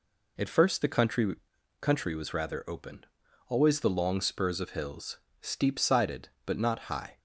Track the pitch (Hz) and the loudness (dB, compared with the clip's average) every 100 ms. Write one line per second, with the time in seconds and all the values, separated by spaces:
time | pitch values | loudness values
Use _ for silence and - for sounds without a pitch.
0 | _ _ _ - 101 - 185 - 143 - | _ _ _ -6 0 4 4 4 0 2
1 | 113 - 107 - _ _ _ _ - 143 | 2 2 0 -2 _ _ _ _ 0 0
2 | 90 80 78 80 78 76 - 85 76 69 | -2 -4 -4 -4 -2 -6 -6 -8 -10 -14
3 | - _ _ _ _ 123 151 147 107 90 | -20 _ _ _ _ 4 4 4 2 2
4 | 90 95 - - 92 87 90 85 73 69 | 2 2 -2 0 -2 0 -4 -4 -6 -8
5 | - - _ _ - - 135 135 - 127 | -12 -14 _ _ -12 0 0 0 2 2
6 | 95 65 - _ - 85 117 113 - 69 | 2 -4 -12 _ -4 0 0 -2 -4 -6
7 | - - | -8 -16